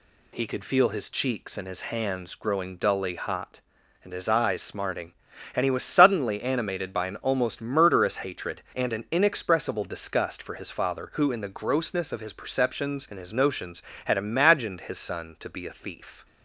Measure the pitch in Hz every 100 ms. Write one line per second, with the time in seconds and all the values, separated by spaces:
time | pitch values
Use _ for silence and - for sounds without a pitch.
0 | _ _ _ - 117 104 - 131 120 104
1 | - - 139 113 - - 92 92 - 117
2 | 107 92 90 - 110 98 92 90 107 98
3 | 95 87 - 92 - - _ _ _ _
4 | 92 90 101 113 113 90 - 104 98 90
5 | 85 _ _ - - - 135 127 - -
6 | 190 190 123 104 123 127 107 95 92 95
7 | 92 101 131 135 120 - 117 143 165 131
8 | 101 - 95 87 85 80 _ 127 123 113
9 | - 170 202 202 - 160 - 107 95 92
10 | - 127 95 - - 90 95 - 92 87
11 | 85 - 143 117 101 - 110 147 165 175
12 | 165 113 107 - - - 127 - 143 143
13 | - 98 90 113 143 135 90 87 - -
14 | - 101 104 120 147 165 113 90 - 95
15 | - 87 82 80 87 92 87 - 101 85
16 | - - - _